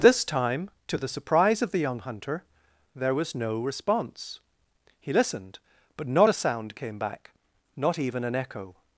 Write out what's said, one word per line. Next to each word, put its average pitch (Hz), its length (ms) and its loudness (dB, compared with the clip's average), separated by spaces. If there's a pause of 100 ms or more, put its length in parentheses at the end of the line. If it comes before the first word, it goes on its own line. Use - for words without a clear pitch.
This 247 240 8
time, 135 440 -2 (180)
to - 100 -4
the 131 100 -4
surprise 185 540 2
of 220 100 -2
the 190 60 -2
young 131 220 -2
hunter, 131 440 -8 (520)
there 131 180 0
was 156 220 -2
no 113 240 -2
response. 139 800 -4 (600)
He 139 140 -6
listened, 107 460 0 (360)
but 139 120 -8
not 156 220 6
a - 60 4
sound 113 420 -4
came 107 240 -10
back - 320 -8 (480)
not 160 180 0
even 123 280 -2
an 120 100 -2
echo. 104 400 -6 (220)